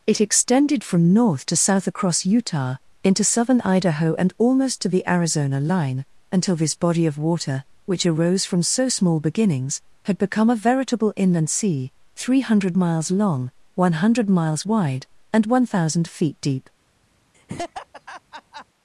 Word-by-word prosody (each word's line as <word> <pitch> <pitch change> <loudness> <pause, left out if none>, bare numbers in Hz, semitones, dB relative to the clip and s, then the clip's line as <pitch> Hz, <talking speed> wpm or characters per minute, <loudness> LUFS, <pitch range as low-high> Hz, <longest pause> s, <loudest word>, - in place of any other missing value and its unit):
It 215 0 +2
extended 260 +5 +3
from 175 -1 +3
north 210 - +2
to 170 - -2
south 195 +3 +3
across 180 -2 -1
Utah, 165 - -1 0.3
into 195 +2 +3
southern 235 +5 +3
Idaho 180 -5 +1
and 185 0 0
almost 255 +1 +2
to 210 - -1
the 185 0 -1
Arizona 155 -6 0
line, 140 -4 -2 0.3
until 185 -1 +1
this 160 -3 0
body 170 -1 0
of 150 -2 -3
water, 150 -4 -3 0.2
which 185 -2 -2
arose 175 +3 +1
from 180 -3 -1
so 255 +9 +1
small 180 -9 +1
beginnings, 155 -4 -1 0.2
had 200 -4 -2
become 210 +3 +1
a 245 - +3
veritable 235 -2 0
inland 175 -5 +1
sea, 140 - -1 0.2
three 260 +2 +1
hundred 205 -7 0
miles 165 -3 0
long, 185 -10 -1 0.2
one 180 -3 +2
hundred 215 +5 +1
miles 160 -5 0
wide, 170 -11 -2 0.2
and 220 0 +3
one 250 +1 +2
thousand 170 -6 -1
feet 170 -4 -4
deep. 135 -3 -5
185 Hz, 150 wpm, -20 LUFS, 160-215 Hz, 0.3 s, extended